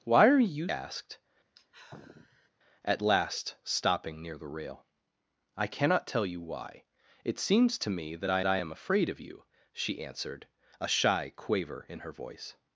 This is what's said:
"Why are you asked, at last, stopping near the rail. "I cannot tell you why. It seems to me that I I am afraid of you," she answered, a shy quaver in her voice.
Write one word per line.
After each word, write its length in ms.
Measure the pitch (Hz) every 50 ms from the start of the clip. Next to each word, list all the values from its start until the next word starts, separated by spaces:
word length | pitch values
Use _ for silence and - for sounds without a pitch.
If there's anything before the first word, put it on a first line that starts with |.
| _
"Why 240 | 117 113 131 190
are 120 | 247 285 277
you 280 | 240 190 147 147 165 185
asked, 480 | 76 65 67 - - - - _ - _ _ _ _ _ _ _ _ - _ _ _ - - - - - - - - - - _ _ _ _ _ _ _ _ _ _ _ -
at 160 | 101 101 -
last, 560 | 104 104 101 92 85 - - - - - - _ _
stopping 580 | - - - - 101 90 85 - 82 78 78
near 140 | 82 82 80
the 100 | 71 78
rail. 380 | 73 76 78 78 69 67 - _ _ _ _ _ _ _ _ _ _ _ _ _ _ _
"I 100 | 95 104
cannot 400 | 101 - - 139 156 185 - -
tell 180 | - - 120 104
you 160 | 92 87 87
why. 440 | 85 80 78 64 62 - - - _ _ _ _ _ _ - _ _
It 120 | - -
seems 400 | - - - 196 226 247 233 - -
to 120 | - 110
me 240 | 98 87 80 78 82
that 160 | 82 95 92
I 120 | 92 92 95
I 120 | 95 95
am 140 | 92 87 80
afraid 380 | 80 - - - 190 208 180 101
of 120 | - -
you," 240 | - - - - - _ _ _ _ _
she 320 | _ - - - - - 78
answered, 440 | 69 65 - - 76 69 67 - _ _ _ _ _ - _
a 60 | - -
shy 440 | - - - 113 98 85 73 67 _
quaver 520 | - - - 107 98 85 73 69 65 - -
in 120 | 87 80
her 120 | - 80
voice. 440 | 73 - 64 58 - - - - - _ _ _ _